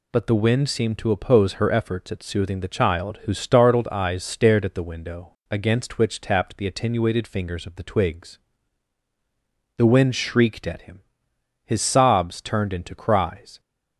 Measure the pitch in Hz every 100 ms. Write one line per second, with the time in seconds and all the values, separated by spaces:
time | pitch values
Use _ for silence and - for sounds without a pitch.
0 | _ 117 - 113 113 127 139 - 113 110
1 | 113 104 - 120 98 - 104 113 - 92
2 | - - - 104 95 95 95 - 117 85
3 | 98 107 - 95 - 123 120 120 113 101
4 | 92 92 - - 113 107 98 - 85 82
5 | 82 85 87 _ _ 104 107 117 - -
6 | 110 - - 98 - - 98 - 113 117
7 | 113 113 107 101 87 85 - 87 - 113
8 | 92 82 - - _ _ _ _ _ _
9 | _ _ _ _ _ _ _ - 117 131
10 | 135 120 - 120 120 - - 80 - 92
11 | _ _ _ _ _ _ _ 110 - 135
12 | 131 101 87 - - 107 104 90 - 92
13 | - 101 82 - - - _ _ _